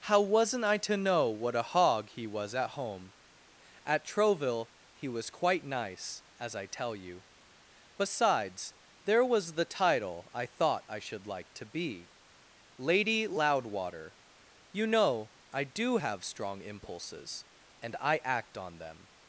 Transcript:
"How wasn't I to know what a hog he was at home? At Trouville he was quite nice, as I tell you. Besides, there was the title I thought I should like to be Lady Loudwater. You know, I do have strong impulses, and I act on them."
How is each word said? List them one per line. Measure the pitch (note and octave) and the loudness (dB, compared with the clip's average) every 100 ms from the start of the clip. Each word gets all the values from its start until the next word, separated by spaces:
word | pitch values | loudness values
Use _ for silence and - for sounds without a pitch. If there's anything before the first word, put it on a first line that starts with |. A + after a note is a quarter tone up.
"How | - G#3 | 6 4
wasn't | G3+ G#3+ A3+ B3 | 6 6 4 2
I | G#3+ G#3 | 2 0
to | - G3+ | 2 0
know | F#3+ F3 B2+ | 4 4 4
what | G#2+ A#2+ | 2 0
a | A#2+ | 0
hog | A#2 F3 E3+ A2 G#2+ | 2 4 6 4 -2
he | - | -8
was | A2 G#2 G#2 | -6 -4 -4
at | B2 A#2+ | -2 -4
home? | - A#2+ F#2+ F#2 - - - - - - - | -4 -6 -6 -12 -20 -20 -20 -20 -20 -20 -14
At | - D3+ | -2 -2
Trouville | - - G#3+ F3+ C3+ A#2 A#2 - - | 0 2 4 4 0 -2 -4 -14 -20
he | - C#3 | -8 -6
was | A#2 - | -4 -6
quite | - F3+ F#3 | 0 0 0
nice, | C#3 C3 G#2 F#2 - - - - | -2 -4 -4 -8 -10 -12 -16 -10
as | A#2+ | -8
I | G#2+ | -6
tell | G2 - B2 | -8 -6 -6
you. | G#2+ F2+ F2+ - - - - - - - - | -6 -10 -14 -16 -20 -20 -20 -20 -20 -20 -4
Besides, | G3 - A3+ C#3+ G2 F#2 - - - - | -2 2 2 2 0 -8 -12 -14 -20 -8
there | - A3+ | 2 4
was | B3+ A3+ E3+ | 6 2 0
the | D#3 | -2
title | E3 - F3+ C3+ G2 E2+ - | -2 2 4 4 0 -8 -8
I | A#2+ B2 | -6 -6
thought | - D#3+ A2+ - | 2 2 2 -4
I | G#2+ | -10
should | - G#2 G2+ | -8 -10 -8
like | F#2+ F2 | -10 -10
to | - A2 | -14 -10
be | D#3 E3+ F#2 E2+ - - - - - - - | -6 -6 -6 -14 -20 -20 -20 -20 -20 -20 -6
Lady | C3+ F#3 G#3+ A3 A3 | 2 2 4 0 0
Loudwater. | F3 D3+ C#3 A#2+ G2+ F2+ E2+ D#2+ - - - - - - | 2 4 2 0 -4 -4 -6 -14 -16 -20 -20 -20 -20 -10
You | F#3+ A3 | -2 2
know, | A3+ F#3 A#2 A2 - - | 4 4 2 -6 -16 -8
I | C3 | -6
do | C#3 G3+ B3 | -4 -2 0
have | A#3 C#3+ G2 | 2 0 -4
strong | - - G2+ G2 | -8 -6 -6 -6
impulses, | G2+ G2+ - F2 - E2 C#2 - - - - - | -10 -12 -10 -10 -10 -12 -12 -12 -14 -20 -20 -14
and | A#2+ - | -12 -4
I | C#3 D#3 | 0 0
act | C3 B2 - G#2 | 0 -2 -4 -12
on | F#2 E2+ | -12 -12
them." | D#2+ E2 F#2 - | -14 -14 -20 -20